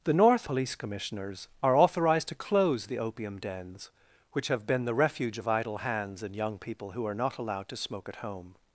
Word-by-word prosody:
"The 155 -3 +3
North 230 +6 +7
police 130 -3 -2
commissioners 100 -3 -7 0.2
are 130 -1 +6
authorized 165 -1 +6
to - - -5
close 170 - +2
the - - -4
opium 110 -3 -6
dens, 95 -1 -9 0.4
which - - -2
have 115 -5 -1
been 125 -2 +1
the 120 - 0
refuge 140 -6 +1
of 115 - -7
idle 110 -1 0
hands 105 -6 -4
and 100 -2 -8
young 110 -1 -3
people 100 -1 -10
who 120 -2 -4
are 105 - -3
not 125 +5 -2
allowed 100 -5 -5
to - - -9
smoke - - -6
at - - -9
home. 90 -2 -11
110 Hz, 205 wpm, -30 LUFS, 100-130 Hz, 0.4 s, North